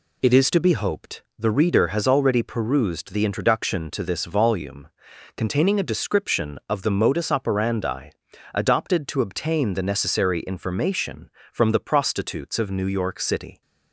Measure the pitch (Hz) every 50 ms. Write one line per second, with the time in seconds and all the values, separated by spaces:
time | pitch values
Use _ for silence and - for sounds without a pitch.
0 | _ _ _ _ - 123 120 131 131 - - 165 147 185 156 101 104 92 78 -
1 | - - - - _ _ _ - 107 113 107 131 165 175 131 104 90 85 98 107
2 | 104 127 131 143 135 135 123 123 117 - - 120 110 110 139 147 117 92 85 -
3 | - - 95 107 104 104 98 - 92 87 113 - - - - 87 80 78 - -
4 | 90 85 87 - - 85 82 101 110 117 113 90 76 67 67 71 73 - _ _
5 | _ - - - - - _ - 113 104 - 143 165 190 208 208 - 120 110 -
6 | - - - 101 _ - - - 80 73 73 - _ - 110 95 87 107 101 98
7 | 107 120 139 170 165 - 156 135 _ 120 104 104 107 117 117 110 85 71 65 67
8 | 67 76 _ _ _ _ - - - - - 101 110 127 123 147 - - 185 165
9 | 143 - - 131 117 101 - - - 156 165 156 135 104 92 95 92 95 101 -
10 | - 104 - 110 98 92 90 85 - - 95 87 - 92 90 98 131 185 185 -
11 | - - - 73 85 - _ _ - - _ - 117 110 107 104 _ - 151 143
12 | 139 - - - 92 - - 80 71 _ - - 110 98 98 95 95 98 98 95
13 | 92 92 - - - - 101 85 - 71 - _ _ _ _ _ _ _